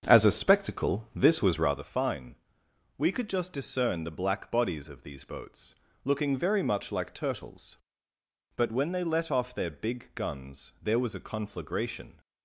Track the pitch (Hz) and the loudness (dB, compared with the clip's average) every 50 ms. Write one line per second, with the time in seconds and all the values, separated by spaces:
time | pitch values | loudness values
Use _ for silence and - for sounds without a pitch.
0 | - - 113 113 101 104 - - - - 196 202 - - 92 - - 73 87 113 | 8 8 8 10 10 8 6 6 6 6 4 4 4 -8 -4 -2 0 0 0 -2
1 | 110 - - 87 104 151 160 - - 95 82 80 80 73 71 67 71 - - 127 | -6 -10 -2 4 4 4 6 6 2 2 4 4 2 2 2 0 -6 -6 -4 -2
2 | 135 131 95 69 64 62 - _ _ _ _ _ _ _ _ _ _ _ _ - | -2 -2 -2 -4 -8 -14 -18 _ _ _ _ _ _ _ _ _ _ _ _ -2
3 | 143 190 190 - 226 208 - 185 170 - - 139 131 - - 131 123 117 95 82 | -2 0 0 -2 -4 -2 -2 -2 -2 -2 -6 -4 -4 -2 0 0 0 2 0 0
4 | 80 82 80 82 90 95 98 - - - - 117 120 104 82 76 69 - 71 67 | -4 -6 -4 -2 0 0 0 -2 -4 -2 0 0 2 0 -2 -6 -6 -10 -14 -12
5 | - 76 69 67 - - 73 69 60 - - - - - - _ _ _ _ _ | -12 -14 -14 -14 -12 -10 -10 -10 -10 -12 -14 -18 -18 -18 -20 _ _ _ _ _
6 | _ 135 143 - 151 143 139 127 170 190 214 202 160 123 104 98 - - 104 95 | _ -4 -2 -2 0 -2 -2 0 0 0 0 0 0 0 -2 -2 -2 -4 -4 -4
7 | 90 - - - 151 139 123 - - 57 - - - - - _ _ _ _ _ | -4 -4 -8 -6 -4 -4 -4 -6 -10 -14 -14 -14 -14 -14 -14 _ _ _ _ _
8 | _ _ _ _ _ _ _ _ _ _ _ - 120 107 113 123 143 165 185 180 | _ _ _ _ _ _ _ _ _ _ _ -2 -2 0 2 0 0 0 -2 -2
9 | 180 165 160 165 165 - 143 127 123 - - 104 92 85 76 - - 113 127 120 | -2 0 0 0 0 0 0 0 -2 -2 -4 -2 -2 -2 -4 -2 -2 -2 -2 -4
10 | - - _ - 107 90 73 67 65 67 67 - - - _ _ - 107 110 120 | -8 -14 _ -4 -4 -4 -4 -6 -10 -12 -12 -12 -12 -14 _ _ -2 0 0 0
11 | 127 117 104 90 - - - 110 107 - - 90 78 - 87 101 117 120 - - | 0 -2 -4 -6 -8 -6 -6 -6 -6 -6 -6 -8 -6 -4 -2 -2 -2 -4 -6 -10
12 | 67 58 - - _ _ _ _ | -12 -16 -18 -20 _ _ _ _